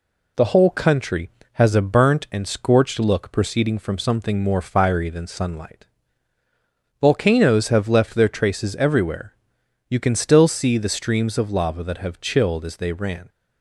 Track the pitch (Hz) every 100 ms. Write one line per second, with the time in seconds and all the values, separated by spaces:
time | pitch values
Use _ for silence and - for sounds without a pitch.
0 | _ _ _ - 117 185 185 - 165 143
1 | - 87 85 _ _ - 117 104 98 120
2 | 131 147 - 101 95 - - 123 131 -
3 | 110 92 - - 101 117 110 107 - 98
4 | - 113 110 101 98 95 - 98 95 87
5 | 82 85 87 - 90 80 - - _ _
6 | _ _ _ _ _ _ _ _ _ _
7 | 143 143 196 247 170 107 - 113 107 113
8 | 107 117 110 - 107 - 104 104 143 147
9 | 85 80 107 _ _ _ _ _ _ 127
10 | 127 117 - 151 160 - 127 117 104 -
11 | - 113 113 120 104 98 82 82 85 85
12 | 92 - - 139 98 82 82 - 87 85
13 | 98 87 87 _ _ _